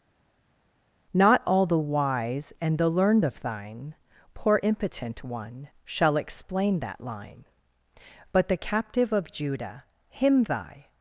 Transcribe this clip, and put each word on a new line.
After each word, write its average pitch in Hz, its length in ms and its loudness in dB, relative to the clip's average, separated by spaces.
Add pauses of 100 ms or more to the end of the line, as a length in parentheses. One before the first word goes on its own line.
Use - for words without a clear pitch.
(1120)
Not 196 340 6
all 190 180 4
the 165 140 2
wise 139 840 -2
and 160 160 0
the 165 120 2
learned 196 360 4
of 139 180 -2
thine, 113 540 -10 (400)
Poor 214 280 2
impotent 185 640 -4
one, 120 440 -10 (160)
shall 151 320 2
explain 190 640 -2
that 104 200 -8
line! 113 440 -12 (880)
But 185 160 2
the 185 80 0
captive 226 540 -2
of 202 200 -2
Judah, 135 540 -8 (240)
him 269 340 4
thy 127 440 -4 (140)